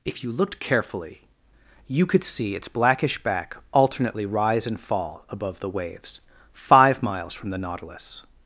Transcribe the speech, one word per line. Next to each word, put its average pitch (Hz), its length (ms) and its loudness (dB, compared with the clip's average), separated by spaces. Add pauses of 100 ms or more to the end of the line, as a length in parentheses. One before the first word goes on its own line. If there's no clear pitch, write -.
If - 200 -8
you 123 80 -6
looked 170 280 -2
carefully, 95 600 -2 (680)
you 160 200 2
could 185 160 2
see 104 320 -2
its - 120 -10
blackish 127 540 2
back 92 340 -4 (160)
alternately 131 540 2
rise 107 400 0
and 113 140 -6
fall 85 500 -6
above 98 300 -8
the 101 100 -6
waves, 90 520 -8 (320)
five 131 500 6
miles 92 320 -4
from - 160 -8
the 92 80 -4
Nautilus. 87 680 -10 (200)